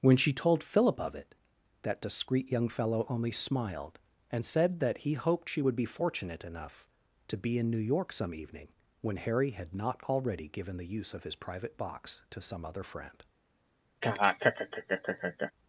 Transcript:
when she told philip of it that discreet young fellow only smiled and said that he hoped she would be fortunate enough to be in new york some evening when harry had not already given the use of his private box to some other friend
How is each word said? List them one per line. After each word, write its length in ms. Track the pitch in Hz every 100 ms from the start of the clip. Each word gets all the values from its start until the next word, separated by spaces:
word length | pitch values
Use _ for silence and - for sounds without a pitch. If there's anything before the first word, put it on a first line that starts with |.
when 160 | 135 127
she 160 | 151
told 300 | 135 170 160
philip 360 | - 202 247 -
of 140 | 78
it 220 | 71 - - _ _ _ _
that 180 | 110 -
discreet 500 | 104 - - 131 131
young 180 | 120 117
fellow 360 | - 113 113 110
only 240 | 120 120
smiled 680 | - - 135 110 78 73 - _ _ _
and 120 | 117
said 360 | - 160 175 175
that 200 | 131 110
he 140 | 143
hoped 340 | 147 160 170 -
she 140 | -
would 160 | 135 117
be 80 |
fortunate 580 | 117 - 170 - 90 82
enough 460 | 87 85 78 - _ _ _ _ -
to 80 | 98
be 220 | 117 120
in 120 | 117
new 100 | 117
york 340 | 110 156 185
some 200 | - 92
evening 360 | 80 76 76 - _ _ _
when 160 | 113 95
harry 320 | - 117 139
had 260 | 92 85 95
not 260 | 113 -
already 440 | - 135 127 90 78
given 300 | - 90 90
the 100 | 87
use 260 | 107 98
of 100 | 101
his 120 | 87 -
private 400 | - 90 113 -
box 460 | 95 69 - - _
to 120 | 110
some 220 | - 90
other 200 | 80 92
friend 400 | 92 78 71 - - _ _ _ _ _ _ _ 117 101 101 - - - - - - 95 - 87 92 - 78 _